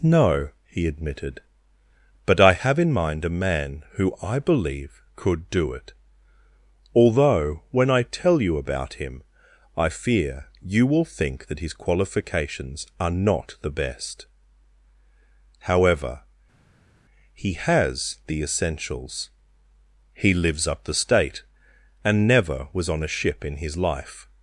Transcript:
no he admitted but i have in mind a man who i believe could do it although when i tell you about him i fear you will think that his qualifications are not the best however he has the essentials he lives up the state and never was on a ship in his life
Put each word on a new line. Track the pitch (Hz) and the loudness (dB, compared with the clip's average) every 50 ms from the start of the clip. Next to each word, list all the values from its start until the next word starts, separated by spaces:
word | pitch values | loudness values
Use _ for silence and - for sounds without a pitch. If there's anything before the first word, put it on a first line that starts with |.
no | 160 160 165 165 135 90 73 71 69 71 _ _ _ | 4 6 6 6 6 4 2 0 -2 -6 _ _ _
he | _ - - 85 | _ -4 -2 -2
admitted | 80 73 73 80 76 67 - - 69 64 - _ _ _ _ _ _ _ _ _ _ _ _ _ _ _ _ _ | -2 -2 -4 -8 -8 -8 -6 -8 -10 -10 -12 _ _ _ _ _ _ _ _ _ _ _ _ _ _ _ _ _
but | - 95 90 | 2 6 8
i | 98 95 90 | 8 8 8
have | - - 131 139 156 | 6 0 0 0 2
in | 175 165 | 2 2
mind | 143 95 82 78 76 78 82 | 2 0 0 -2 -4 -4 -4
a | 82 85 87 | -4 -4 -2
man | 92 95 87 76 71 69 69 76 - - | -2 -2 -2 -2 -4 -6 -10 -14 -18 -14
who | - - 98 92 - - | -4 -2 -2 -2 -2 -4
i | - 90 117 143 | -8 -6 -6 -2
believe | 147 196 170 127 85 73 69 69 69 - _ _ _ _ _ | 0 0 0 2 0 -4 -6 -8 -12 -14 _ _ _ _ _
could | - - 98 87 80 82 _ | -4 -2 -2 -2 -2 -4 _
do | - 95 78 65 62 | -2 -2 -2 -2 -6
it | 65 _ - - _ _ _ _ _ _ _ _ _ _ _ _ _ _ _ _ _ _ _ _ | -10 _ -20 -20 _ _ _ _ _ _ _ _ _ _ _ _ _ _ _ _ _ _ _ _
although | 120 120 120 110 131 143 147 117 85 73 76 80 80 _ _ | 6 6 6 6 6 4 4 4 2 0 -2 -6 -8 _ _
when | - 123 127 135 | 0 2 2 4
i | 131 123 120 | 2 0 0
tell | - - - - 180 175 156 | -2 -8 -2 2 2 2 4
you | 107 87 80 | 2 0 0
about | 73 65 67 69 65 65 - - | -2 -2 -4 -4 -4 -4 -8 -8
him | - 76 65 64 64 - _ _ _ _ _ _ _ _ _ _ | -10 -10 -10 -10 -16 -20 _ _ _ _ _ _ _ _ _ _
i | - 82 82 | -2 -2 -2
fear | - - - 123 120 101 76 69 65 67 67 - _ _ | -2 -4 -2 0 0 0 0 -2 -6 -12 -16 -20 _ _
you | - 90 98 113 123 | -12 -2 2 2 4
will | 135 147 160 165 | 4 4 0 0
think | - - - 80 69 65 - - | -2 -2 -4 -4 -4 -4 -8 -10
that | - 78 73 | -12 -10 -8
his | 82 78 - | -8 -10 -10
qualifications | - - - 87 90 98 - - 104 - - - 85 76 71 - - 67 65 71 73 - _ _ _ | -6 -2 -2 0 0 0 -2 -4 -6 -6 -2 -4 -4 -4 -4 -8 -12 -12 -12 -12 -14 -14 _ _ _
are | 87 85 | -4 -2
not | 87 90 98 104 92 69 - - - _ | -2 2 2 2 2 0 -2 -10 -20 _
the | - 78 | -10 -8
best | 71 76 71 65 64 - - - - - - _ _ _ _ _ _ _ _ _ _ _ _ _ _ _ _ _ _ _ _ _ _ _ _ _ _ _ | -6 -4 -6 -6 -8 -10 -14 -14 -14 -18 -20 _ _ _ _ _ _ _ _ _ _ _ _ _ _ _ _ _ _ _ _ _ _ _ _ _ _ _
however | - - 90 90 92 90 85 73 71 62 62 64 _ _ _ _ _ _ _ _ _ _ _ _ _ _ _ _ _ _ _ _ _ _ _ | -4 0 2 4 4 4 2 0 -4 -10 -10 -12 _ _ _ _ _ _ _ _ _ _ _ _ _ _ _ _ _ _ _ _ _ _ _
he | - - 101 85 | -6 -4 -4 -4
has | - - - 170 156 98 67 64 - - - - _ _ | -2 0 2 2 4 2 2 -2 -6 -8 -8 -10 _ _
the | - 80 76 76 | -6 -4 -4 -4
essentials | 71 - - 92 82 78 76 - - 76 64 64 65 - - - - _ _ _ _ _ _ _ _ _ _ _ _ _ _ _ _ _ | -4 -2 -2 -2 -2 -4 -6 -8 -8 -8 -8 -10 -12 -12 -12 -12 -14 _ _ _ _ _ _ _ _ _ _ _ _ _ _ _ _ _
he | - - 101 92 | 0 2 2 4
lives | 90 85 85 78 78 - | 4 2 0 0 -2 -4
up | 80 71 - _ | -4 -4 -6 _
the | - 76 | -6 -4
state | - - - 120 107 78 67 - - - _ _ _ _ _ _ _ _ _ _ _ - | -4 0 2 4 4 4 2 -4 -14 -20 _ _ _ _ _ _ _ _ _ _ _ 0
and | 107 107 104 104 | 2 2 4 4
never | 110 127 127 90 76 69 65 69 71 - | 6 4 4 4 2 -6 -8 -8 -6 -4
was | 92 82 85 | -4 -2 -2
on | 80 78 78 | -2 -4 -4
a | 76 - | -6 -6
ship | - - 82 71 - - | -2 -2 -4 -4 -4 -8
in | 76 73 | -10 -8
his | 73 80 76 73 | -6 -8 -8 -4
life | 87 90 85 73 67 67 - - - - _ _ _ | -2 -2 -2 -2 -4 -8 -14 -20 -20 -20 _ _ _